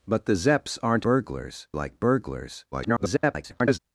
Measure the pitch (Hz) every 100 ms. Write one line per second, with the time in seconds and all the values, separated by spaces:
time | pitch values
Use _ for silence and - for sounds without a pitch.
0 | - 110 - 98 110 147 - - 117 117
1 | 117 131 - 67 67 - - 73 71 -
2 | 117 131 69 65 64 - _ 67 65 117
3 | - 113 151 139 - - 123 110 _